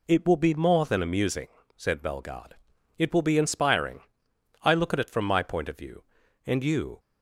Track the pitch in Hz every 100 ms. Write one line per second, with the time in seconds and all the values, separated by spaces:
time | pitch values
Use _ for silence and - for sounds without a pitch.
0 | - 165 175 165 165 151 170 170 156 98
1 | 85 92 101 - 65 _ _ _ - 78
2 | 78 69 69 64 - - _ _ _ _
3 | 160 175 156 151 151 - 143 110 69 62
4 | _ _ _ _ _ _ 151 165 165 147
5 | 120 117 101 95 - 85 78 76 67 -
6 | _ _ _ _ - 131 139 151 69 -
7 | _ _